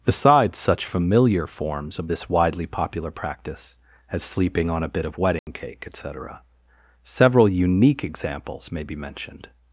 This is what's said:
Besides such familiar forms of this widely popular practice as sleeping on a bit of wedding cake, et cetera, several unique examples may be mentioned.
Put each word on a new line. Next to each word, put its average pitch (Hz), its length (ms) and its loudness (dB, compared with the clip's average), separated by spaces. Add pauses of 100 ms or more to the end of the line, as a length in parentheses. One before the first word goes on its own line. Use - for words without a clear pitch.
Besides 139 540 4
such - 300 0
familiar 95 580 2
forms 76 540 -8
of 82 100 -8
this 82 220 -4
widely 85 380 2
popular 85 440 -6
practice - 640 -12 (380)
as 87 100 -2
sleeping 87 480 0
on 82 100 -2
a 80 80 -4
bit 80 160 -4
of 78 140 -10
wedding 87 320 -2
cake, - 340 -14
et - 120 -16
cetera, - 460 -12 (600)
several 123 460 4
unique 92 560 4
examples - 680 -10
may 78 140 -8
be 76 100 -10
mentioned. 71 540 -14 (240)